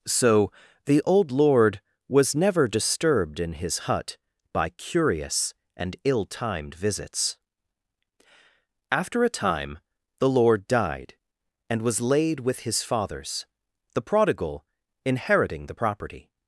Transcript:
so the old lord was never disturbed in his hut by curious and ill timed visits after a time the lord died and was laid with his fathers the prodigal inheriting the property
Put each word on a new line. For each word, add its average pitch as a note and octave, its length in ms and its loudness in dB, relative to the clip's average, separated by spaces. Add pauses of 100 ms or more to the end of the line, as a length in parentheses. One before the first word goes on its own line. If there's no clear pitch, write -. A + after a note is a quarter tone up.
so G#2+ 440 4 (340)
the C#3+ 180 4
old F#3 280 2
lord B2 500 4 (260)
was C3+ 280 2
never F3 320 2
disturbed G#2 720 0
in E2 140 -4
his D#2+ 360 -6
hut - 280 -4 (340)
by E2 200 -2
curious G2 840 -2 (240)
and F2+ 260 -6
ill B2 220 0
timed E2 480 -6
visits - 640 -4 (1500)
after F3+ 320 -2
a A#3+ 60 2
time D2+ 480 -4 (400)
the C3 120 2
lord A#2 380 4
died D#2+ 460 -2 (560)
and A2+ 140 -2
was A#2 180 0
laid D3 380 0
with B2+ 220 -4
his - 200 -4
fathers F#2 640 -6 (480)
the C3 80 -2
prodigal A2+ 640 -2 (400)
inheriting B2 600 0
the E2+ 80 -12
property G2 580 -6 (180)